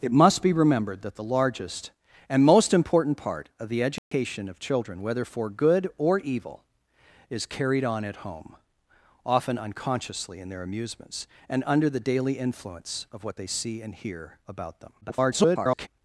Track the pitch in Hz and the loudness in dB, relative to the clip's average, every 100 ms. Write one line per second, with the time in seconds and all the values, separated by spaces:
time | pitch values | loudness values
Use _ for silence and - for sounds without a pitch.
0 | 127 127 175 - 185 160 156 127 104 95 | 4 8 8 8 2 4 4 4 -2 -6
1 | 104 - 110 127 131 117 92 - - _ | -10 -10 -2 0 0 -2 -10 -10 -14 _
2 | _ _ - 135 139 196 - 185 156 170 | _ _ -2 6 8 8 8 2 4 2
3 | 147 143 107 80 - _ 110 117 127 - | 2 -2 -4 -8 -10 _ -6 -2 -2 -4
4 | _ 139 123 - 98 90 - 131 110 90 | _ -4 -4 -6 -10 -10 -4 -4 -4 -8
5 | 104 120 120 120 110 101 151 185 185 - | -6 -4 -6 -6 -8 2 4 4 0 -2
6 | 151 190 147 123 - - _ _ _ _ | 0 0 -2 -6 -6 -16 _ _ _ _
7 | _ _ _ 113 - - 135 135 131 110 | _ _ _ -8 -8 -4 0 0 0 -4
8 | 104 101 101 80 - - _ _ _ _ | -6 -10 -12 -14 -18 -20 _ _ _ _
9 | _ _ 120 123 - 120 107 - - 127 | _ _ 2 2 2 -4 -6 -6 -4 -4
10 | - 98 - 90 92 92 90 104 113 - | -4 -10 -10 -12 -10 -8 -6 -6 -8 -12
11 | - - - _ - 131 131 147 151 131 | -12 -12 -14 _ -4 -4 2 2 2 0
12 | 110 131 131 131 127 - 101 85 - - | -2 0 0 -2 -4 -4 -12 -14 -10 -10
13 | - 107 107 95 92 - 117 110 110 90 | -10 -10 -10 -8 -8 -6 -6 -8 -10 -10
14 | 110 85 80 - - 98 85 - - _ | -10 -10 -14 -18 -16 -10 -12 -12 -20 _
15 | - 120 131 - 170 175 123 127 - _ | -8 0 2 4 4 4 0 -2 -4 _